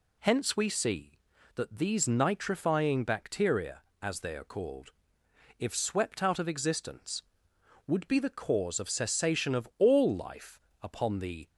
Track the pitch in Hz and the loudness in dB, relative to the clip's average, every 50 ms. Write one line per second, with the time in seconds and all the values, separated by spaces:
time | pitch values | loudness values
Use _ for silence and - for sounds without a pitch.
0 | _ _ _ _ - 196 233 269 269 - - - 214 208 - - - 120 101 76 | _ _ _ _ 2 4 4 4 2 0 0 0 0 0 -2 0 0 0 0 0
1 | 71 - - _ _ _ _ _ - - _ - 117 - 107 107 156 202 220 208 | -6 -14 -20 _ _ _ _ _ -20 -10 _ -6 -6 -6 -2 -2 0 0 2 0
2 | 151 123 117 120 135 170 208 - - - 190 - - 165 156 151 156 151 139 131 | 2 2 4 4 4 2 2 -2 -2 -4 -4 0 0 2 2 4 2 2 2 2
3 | 117 - 113 104 _ - - - 208 190 139 101 82 69 67 - _ _ _ _ | 2 0 -2 -4 _ -12 -2 0 2 2 2 2 0 -4 -10 -14 _ _ _ _
4 | - 101 92 - - 85 80 71 67 _ - 104 90 76 67 65 73 - _ _ | -6 -6 -6 -4 -6 -6 -8 -8 -10 _ -8 -6 -6 -6 -8 -10 -14 -18 _ _
5 | _ _ _ _ _ _ _ _ - - - _ - 117 - - - - - 196 | _ _ _ _ _ _ _ _ -20 -20 -10 _ -6 -4 -4 -4 -4 0 0 0
6 | 220 - - - 190 190 180 - 170 170 160 139 135 156 160 - - - 67 - | 0 0 -2 -2 0 0 0 0 -2 -4 -4 -2 -2 -2 -2 -2 -6 -10 -14 -14
7 | _ - - - _ _ _ _ _ _ _ _ _ _ - - _ - 156 196 | _ -10 -10 -10 _ _ _ _ _ _ _ _ _ _ -20 -18 _ -2 -2 -2
8 | - - 269 269 247 269 _ - - - 127 104 92 87 - - 101 - - - | 0 2 0 2 2 0 _ -6 0 2 2 2 2 -2 -4 -6 -6 -4 -2 -4
9 | 127 - - - 170 165 165 - - 143 131 123 117 - _ _ 196 233 269 285 | -2 -2 0 0 0 0 0 0 0 0 0 0 -2 -6 _ _ 6 8 8 8
10 | 269 175 107 87 - - - - - - - _ _ _ _ _ - 101 - - | 6 4 2 -2 -4 -10 -12 -14 -16 -20 -20 _ _ _ _ _ -12 -12 -4 -2
11 | 127 113 101 98 92 90 85 80 82 _ _ | 0 0 0 0 -2 -4 -6 -8 -12 _ _